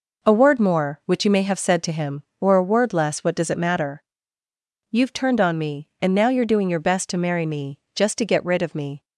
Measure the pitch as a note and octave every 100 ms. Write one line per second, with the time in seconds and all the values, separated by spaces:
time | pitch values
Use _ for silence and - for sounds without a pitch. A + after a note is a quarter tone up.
0 | _ _ - G#3+ C#4 C#4+ G3+ E3 C#3+ D3+
1 | - F3+ G#3 G3 G3 F#3 - F3 E3+ D#3+
2 | C#3+ C#3+ _ _ F#3+ F#3+ F#3 A3 B3 E3+
3 | D3+ D3 E3+ E3+ E3 D#3+ E3+ F3 C#3+ C#3+
4 | _ _ _ _ _ _ _ _ _ A3
5 | C4 - C4 A#3+ F3+ E3 D3+ C#3+ D3+ _
6 | F#3 F#3+ A3+ B3+ A3+ G#3+ F#3 E3+ E3+ F#3
7 | - F3+ F3 F3 D#3+ D3 C#3 C#3+ _ -
8 | G#3 - G#3+ F3 F3 F3+ E3 D#3 C#3+ C#3+
9 | _